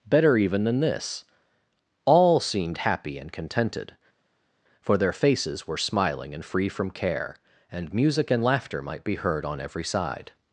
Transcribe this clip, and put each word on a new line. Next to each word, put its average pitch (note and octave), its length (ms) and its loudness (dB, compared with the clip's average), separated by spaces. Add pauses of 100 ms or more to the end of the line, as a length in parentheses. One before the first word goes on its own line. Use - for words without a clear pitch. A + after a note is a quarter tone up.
Better D3 320 6
even G2+ 260 2
than A#2 160 0
this: - 460 -4 (800)
all E3+ 340 6
seemed E2+ 400 -2
happy D#2 400 -2
and D2 120 -12
contented, - 640 -4 (880)
for G2+ 160 4
their F#2 140 2
faces - 560 0
were D#2+ 100 -6
smiling D2 580 -2
and D#2+ 100 -10
free F#2+ 240 -2
from F#2+ 240 -4
care, - 460 -4 (340)
and F2 220 -8
music C#3+ 360 2
and A#2 140 2
laughter A#2+ 380 0
might D2 220 -10
be G2+ 120 -2
heard D#2 280 -2
on D2 160 -6
every E2 240 -8
side. - 480 -6 (200)